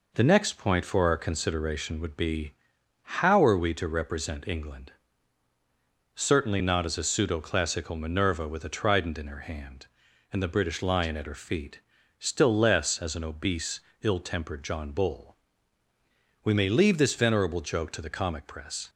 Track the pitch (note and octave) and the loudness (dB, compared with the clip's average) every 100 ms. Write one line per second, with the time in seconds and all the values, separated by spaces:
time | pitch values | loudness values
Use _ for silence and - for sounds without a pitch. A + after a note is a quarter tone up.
0 | _ - B2 G#3 G3+ - G#2 F2+ - G2 | _ 2 6 6 2 -4 2 2 2 2
1 | F2 D#2+ - D#2 - D#2+ D#2 D2+ - D#2+ | 4 2 -2 -2 -2 -2 -4 -4 -6 -6
2 | E2 D2 E2 D#2+ D2 _ _ _ _ _ | -6 -4 -4 -2 -6 _ _ _ _ _
3 | - - F3+ G3+ C#3 F#2+ E2+ E2 E2+ E2 | -10 0 4 6 6 6 2 -2 -2 -2
4 | D#2+ E2 - D2+ - E2 D2+ C2+ C2+ _ | -2 -4 -4 -6 -4 -6 -6 -12 -18 _
5 | _ _ _ _ _ _ _ _ _ _ | _ _ _ _ _ _ _ _ _ _
6 | _ - - C#3+ A2+ G2 F#2 F2+ E2 E2+ | _ -6 4 4 4 0 2 2 0 -4
7 | E2 - G2 E2+ - F#2+ E2+ - - E2 | -2 0 0 -2 -2 0 0 -2 -6 -8
8 | D#2+ F2+ G2 E2 D#2 D#2 D#2+ - A2 G2+ | -4 2 2 0 -6 -6 -8 -2 2 2
9 | F2 D2+ D2 C#2+ - D2+ C#2 C2+ - _ | 0 -6 -10 -12 -10 -12 -12 -18 -20 _
10 | _ _ _ G2 F#2 G#2 F2 - G2 F#2 | _ _ _ -4 0 0 -2 -2 0 0
11 | E2 D#2 D2 D2+ - E2+ C#2 - _ _ | 0 -4 -10 -14 -6 -6 -6 -18 _ _
12 | _ _ - - C#3+ G#2+ A2+ F2+ - - | _ _ -8 4 4 6 6 4 2 -4
13 | E2 E2 D#2+ D2+ G2 E2 - - _ _ | -4 -6 -8 -4 -2 -2 -6 -10 _ _
14 | A2 F#2 - F2+ D#2 D2 - D#2+ D2+ D2 | -2 -2 -2 -6 -6 -10 -6 -6 -4 -2
15 | F#2 - - _ _ _ _ _ _ _ | -2 -2 -16 _ _ _ _ _ _ _
16 | _ _ _ _ G#2+ G#2 F#2+ A#2+ G#3 E3 | _ _ _ _ 0 4 4 6 4 4
17 | C#3 - A#2 A2 F#2 E2+ D#2+ F2 D#2 - | 2 4 2 4 2 -2 -4 -4 -4 -8
18 | E2 - F#2+ D#2 - D#2 D2 - - | -10 -4 -4 -4 -10 -16 -12 -12 -12